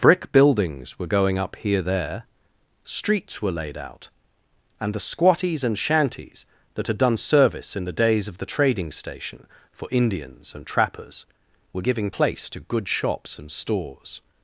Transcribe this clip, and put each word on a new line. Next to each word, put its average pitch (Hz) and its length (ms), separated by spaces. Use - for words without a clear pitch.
Brick 165 300
buildings 101 640
were 90 80
going 95 320
up 95 200
here 98 260
there, 90 400
streets - 560
were 101 120
laid 78 260
out, 69 320
and 107 140
the 104 60
"squatties" 170 640
and 113 160
shanties - 680
that - 120
had 104 100
done 120 200
service 113 580
in 95 80
the 90 80
days 110 380
of 87 80
the 95 80
trading 104 460
station - 540
for - 180
Indians 85 640
and 76 100
trappers - 600
were 92 80
giving 104 320
place 107 400
to - 100
good 104 300
shops - 500
and 76 140
stores. 85 680